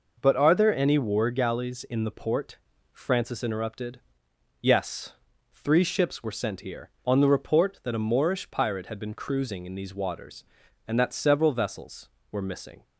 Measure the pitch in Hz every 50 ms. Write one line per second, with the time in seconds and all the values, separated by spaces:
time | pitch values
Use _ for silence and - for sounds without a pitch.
0 | _ _ _ _ - 139 - 120 143 156 180 180 214 220 175 123 139 139 147 147
1 | 127 107 104 104 110 120 123 131 123 120 117 120 123 123 127 - - - 123 113
2 | 110 110 - - - 113 117 139 143 - - _ _ _ _ _ _ _ _ -
3 | - - 131 123 113 - 123 - - 113 110 110 113 113 _ - 123 123 127 -
4 | _ _ _ _ _ _ _ _ _ _ _ _ - 123 123 101 - - - -
5 | - - - _ _ _ _ _ _ _ _ _ _ 147 151 170 185 - - -
6 | 180 165 - - - 110 - - - 110 98 - - 95 85 69 80 _ _ _
7 | _ 123 131 139 143 139 143 139 - - 156 160 185 190 - _ _ 131 117 110
8 | 110 107 117 131 147 170 190 185 - _ - - 127 110 101 95 87 - 110 101
9 | 110 107 104 - - - 139 135 135 120 104 90 90 90 92 98 98 92 92 98
10 | 98 92 85 - 69 - - - _ _ _ _ _ _ _ _ _ - 113 120
11 | 123 - - - - 147 143 147 160 156 127 120 107 95 - - 69 - - -
12 | - _ _ _ _ _ - 101 98 95 90 - - - - - _ _ _